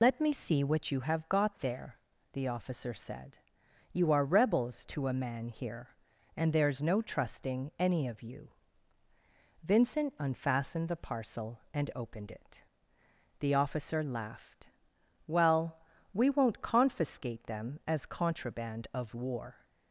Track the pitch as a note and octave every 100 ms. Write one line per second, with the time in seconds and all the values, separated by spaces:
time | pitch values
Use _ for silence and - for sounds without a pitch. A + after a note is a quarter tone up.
0 | A#3 - D4+ C#4+ - D3 C#3 D#3 - C3+
1 | B2+ D#3+ - G3 G#3 - C3 B2+ C3+ -
2 | _ _ _ C#3 C3 A#2+ - B2 B2 A2
3 | - B2 C3 - _ _ _ _ _ F3
4 | E3 D3 C#3 F#3 A#3+ E3 A#2+ - - -
5 | C3+ B2+ B2 A#2 A#2 - A#2 A#2 A#2+ _
6 | _ _ _ - D#3+ D#3 D3 C3 D3+ G3+
7 | A3 - B2 - C3+ B2+ C#3 - F3+ F3
8 | C3 G#2+ A2+ C3 - _ _ _ _ _
9 | _ _ _ _ _ _ D#3+ G#3+ B3 D4+
10 | D4 - C#3 B2 D3 C3 C#3+ E3 E3 E3+
11 | - A#2 A2+ - A2 A#2 _ C#3+ C#3+ -
12 | A#2 A2 G#2 - _ - _ _ _ _
13 | _ _ _ _ C#3+ C#3 C#3 D#3 - D#3
14 | D3+ A#2+ A2 A2+ - _ - _ _ _
15 | _ _ - E3+ E3 D#3+ E3 - _ _
16 | _ F#3 C4 C#4 B3+ - - A3+ C4 -
17 | D#3+ - B2 A2+ - A2 A2+ D3+ - D#3
18 | - - E3+ E3 B2 A2+ A#2 A2 A2+ B2+
19 | A#2+ A#2+ B2+ A#2+ A#2+ - _ _ _